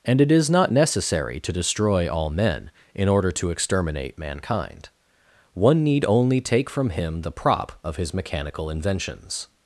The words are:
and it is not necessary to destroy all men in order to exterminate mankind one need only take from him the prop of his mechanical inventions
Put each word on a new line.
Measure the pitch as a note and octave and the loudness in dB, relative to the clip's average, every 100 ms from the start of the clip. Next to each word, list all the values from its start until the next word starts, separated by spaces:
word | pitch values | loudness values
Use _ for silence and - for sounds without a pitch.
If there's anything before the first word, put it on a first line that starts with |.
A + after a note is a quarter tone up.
and | - C3 | 2 4
it | C#3+ | 6
is | D#3+ D3 | 6 4
not | F3 F#3 | 2 4
necessary | B2 D#3 G2+ - E2 A#1+ C2 | 4 2 0 -2 -2 -2 -6
to | - | -4
destroy | F2 E2+ - G#2+ F#2+ E2+ | -2 -2 0 2 2 0
all | E2 D#2 | -2 -2
men | D#2+ G#2+ B1+ G1+ _ _ | 0 0 -2 -8 _ _
in | - G2 | -2 2
order | G2+ F#2 | 2 2
to | - F2+ | -2 -4
exterminate | E2 - F#2+ E2+ D2 C2+ - | -4 -2 0 0 -4 -8 -10
mankind | D2+ C#2+ - A2 D2 - - _ _ _ _ _ _ | -12 -10 -4 -4 -4 -12 -20 _ _ _ _ _ _
one | - A2 D#3+ | 2 4 4
need | D3+ C#3+ | 2 2
only | - A2 B2+ C3 | 4 4 4 0
take | B2+ A#2+ C#3 | 2 0 0
from | - C3 | -4 -2
him | E2+ E2 E2 | -2 -4 -4
the | E2 | -8
prop | - D3 G#2+ - - | -2 0 0 -4 -10
of | D#2+ D#2 | -10 -6
his | E2 | -4
mechanical | F#2+ - D#2 D2 - D#2 | -6 -6 -6 -6 -8 -6
inventions | D#2 G2 F#2+ - G1+ - - - _ | -4 -2 -4 -6 -12 -12 -12 -12 _